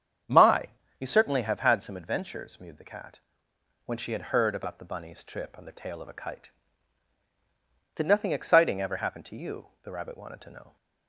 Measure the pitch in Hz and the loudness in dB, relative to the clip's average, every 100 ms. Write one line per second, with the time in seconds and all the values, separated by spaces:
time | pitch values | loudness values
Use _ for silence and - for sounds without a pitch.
0 | _ _ - 143 214 - - _ _ _ | _ _ 6 8 8 6 -2 _ _ _
1 | 131 - 156 139 113 101 131 110 - 95 | 2 4 4 0 0 2 4 4 0 -10
2 | 82 131 190 - 110 - 87 76 - 101 | -4 -4 -4 -10 -12 -14 -16 -16 -14 -14
3 | - - _ _ _ _ _ _ - 117 | -14 -20 _ _ _ _ _ _ -8 -8
4 | - 107 - 127 110 95 92 - 92 90 | -6 -6 0 2 2 0 -8 -10 -10 -10
5 | 82 85 - 101 78 - 82 - 95 85 | -10 -16 -10 -8 -8 -12 -16 -12 -10 -8
6 | 73 - - 73 - _ _ _ _ _ | -10 -10 -10 -12 -16 _ _ _ _ _
7 | _ _ _ _ _ _ _ _ _ - | _ _ _ _ _ _ _ _ _ -4
8 | 156 208 196 143 - 165 151 98 95 95 | 2 2 2 -2 6 6 6 0 -4 -2
9 | 104 - - 113 165 107 98 _ - 90 | -4 -6 -14 -10 -8 -10 -12 _ -10 -8
10 | 87 - 101 - - - - _ _ _ | -8 -10 -14 -16 -16 -18 -20 _ _ _